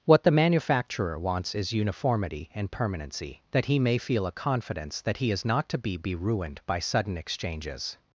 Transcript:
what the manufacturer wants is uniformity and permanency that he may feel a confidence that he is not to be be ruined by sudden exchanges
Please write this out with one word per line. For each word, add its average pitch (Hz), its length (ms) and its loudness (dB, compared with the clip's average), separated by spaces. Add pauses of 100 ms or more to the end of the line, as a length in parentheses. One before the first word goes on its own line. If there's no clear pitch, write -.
what 156 180 8
the 175 80 6
manufacturer 147 880 2
wants 90 340 -2
is 104 200 -4
uniformity 104 800 -2
and 101 160 -4
permanency 82 800 -6
that 131 140 2
he 143 120 2
may 123 220 4
feel 113 260 0
a 90 60 -2
confidence 113 680 -4
that - 180 -4
he 123 120 0
is 98 160 -2
not 117 240 0
to - 80 -2
be 110 180 -4
be 87 200 -4
ruined 87 500 -2
by 87 140 -2
sudden 98 380 -2
exchanges 78 840 -8 (160)